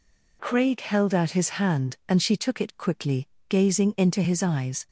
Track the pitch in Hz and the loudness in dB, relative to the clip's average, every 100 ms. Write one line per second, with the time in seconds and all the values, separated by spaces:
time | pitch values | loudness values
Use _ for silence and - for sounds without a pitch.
0 | _ _ _ _ - 247 262 240 - 208 | _ _ _ _ -2 0 0 -2 -2 0
1 | 202 190 165 185 170 - 196 147 131 - | 2 2 2 0 -2 -2 0 0 -2 -6
2 | - 185 - 208 - - 208 - - 160 | 0 0 2 0 -2 -4 -6 -4 -6 -4
3 | 143 131 - _ _ 196 196 185 202 202 | -2 -2 -4 _ _ 2 2 4 0 2
4 | 180 196 170 175 185 147 127 131 - | 2 2 0 0 0 -2 -2 -8 -10